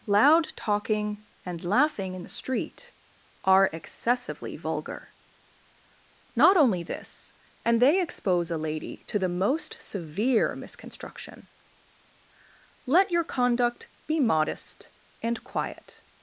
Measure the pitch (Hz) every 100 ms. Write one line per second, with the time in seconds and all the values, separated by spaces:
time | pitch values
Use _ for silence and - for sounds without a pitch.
0 | - 202 262 330 311 - - 208 208 214
1 | 208 208 - _ 185 170 175 214 302 -
2 | 190 185 156 - - 247 156 - - -
3 | _ _ _ _ - 190 196 165 - -
4 | 233 247 - 147 110 151 165 156 - 82
5 | - - _ _ _ _ _ _ _ _
6 | _ _ _ 233 302 392 262 185 170 -
7 | - - - - - _ 233 233 247 370
8 | 349 - 202 175 170 160 156 156 - -
9 | - 202 185 175 202 311 - - - 190
10 | 160 160 254 240 160 135 - - - -
11 | - - - - 190 _ _ _ _ _
12 | _ _ _ _ - - _ _ - 311
13 | 381 339 330 - 247 240 240 240 - _
14 | - 311 233 160 156 160 - - - _
15 | _ _ 233 233 - 160 143 - - -
16 | _ _